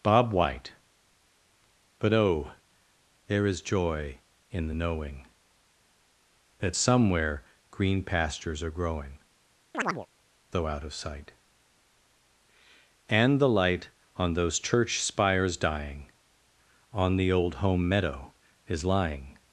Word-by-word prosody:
Bob 110 +1 +6
White!" 90 -2 0 1.3
But 105 - +2
oh! 100 -9 +3 0.7
there 100 0 +1
is 95 -3 0
joy 80 -8 -2 0.3
in 80 - -5
the 80 - -6
knowing 80 -4 -5 1.3
That - - -2
somewhere 90 - +3 0.3
green 95 -1 0
pastures 80 -3 -3
are 85 - -4
growing, 80 -4 -6 1.3
Though 85 -4 -2
out 75 -2 -5
of - - -11
sight. 75 -2 -10 1.8
And 125 +6 +5
the 140 - +6
light 90 -6 +2 0.3
on 90 -2 0
those 85 -1 +1
church 120 +3 +2
spires 95 -3 +2
dying, 75 -5 -4 0.8
On 95 0 +1
the 95 0 +2
old 90 -2 +2
home 90 -3 +1
meadow 85 -9 -1 0.3
is 85 -1 -4
lying. 85 -8 -1
90 Hz, 110 wpm, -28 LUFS, 80-95 Hz, 1.8 s, Bob